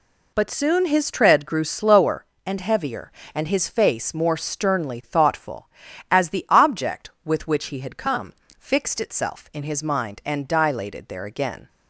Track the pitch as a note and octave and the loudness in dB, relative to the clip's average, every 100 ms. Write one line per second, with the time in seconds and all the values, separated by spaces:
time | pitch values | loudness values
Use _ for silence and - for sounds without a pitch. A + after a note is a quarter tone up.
0 | _ _ _ - G#3 - C#4+ F4 F4+ D4+ | _ _ _ -4 -4 -2 0 0 2 0
1 | C#4+ - G#3 D3 C#3+ D#3 D#3 - G#3+ G#3 | 0 4 6 6 4 -4 -2 -2 6 6
2 | C#3 E2 _ _ - F#3+ F#3 A3 D3+ G#2+ | 6 -2 _ _ -8 -6 -2 -2 -2 -8
3 | - - - D3+ D#3 F#3+ - - G3+ A#2 | -12 -20 -10 -6 -2 -2 -2 2 2 2
4 | - D#3+ E3 D#3+ - - G3 F#3+ D3 A#2+ | -8 -2 -2 -2 -6 -2 0 0 -2 -8
5 | _ E3 D3+ - - - _ _ - - | _ 2 2 2 -12 -14 _ _ -20 -20
6 | - F#3 E3+ F#3 - F#3 D4+ G#3 A#2+ - | 2 2 2 -4 4 6 6 2 -6 -6
7 | - _ D3+ D#3 - D3+ - C3+ C3+ - | -14 _ -4 -4 0 -2 -2 -10 -10 -8
8 | C4+ A#3 F#2+ _ _ _ - C#4+ - - | -4 -4 -6 _ _ _ -2 -2 0 -8
9 | - - A#2 - - D3+ C#3+ D3 D3+ C#3+ | -8 -4 -6 -6 -14 -10 -6 -6 -2 -2
10 | A2+ G2+ - C#3+ C#3 D#3+ D#3 B2 G2+ D#2 | -4 -8 -6 -6 -2 0 0 0 -6 -10
11 | - F#2 G#2 G#2+ C3+ D#2 - _ | -12 -10 -10 -4 -6 -6 -18 _